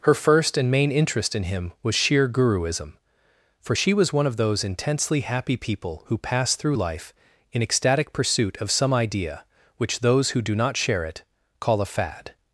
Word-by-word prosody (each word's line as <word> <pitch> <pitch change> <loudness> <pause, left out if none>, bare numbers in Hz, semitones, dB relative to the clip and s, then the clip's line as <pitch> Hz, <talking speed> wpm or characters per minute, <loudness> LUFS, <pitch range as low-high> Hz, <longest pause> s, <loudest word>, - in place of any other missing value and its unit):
Her 150 - +6
first 155 +1 +4
and 130 -3 +2
main 140 +2 +3
interest 135 -7 0
in 105 - -2
him 90 -1 -6
was 110 - -1
sheer 140 +4 +4
Guruism, 90 - -1 0.7
for - - -2
she 195 - +3
was 195 -7 +3
one 145 0 +2
of 120 -5 -4
those 105 -3 +1
intensely 145 - -1
happy 125 +2 -3
people 100 -7 -7
who 115 - -3
pass 125 +2 +1
through 150 -2 -1
life 80 -3 -5 0.4
in 120 - -1
ecstatic 130 +6 +2
pursuit 120 -6 0
of 105 -3 -5
some 135 -1 +3
idea 105 -7 -2 0.3
which - - -2
those 130 +2 +3
who 125 - -1
do 110 -1 -3
not 120 +5 0
share 80 - 0
it 80 - -11 0.4
call 110 -3 +1
a - - 0
fad. - - -7
120 Hz, 185 wpm, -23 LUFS, 105-140 Hz, 0.7 s, Her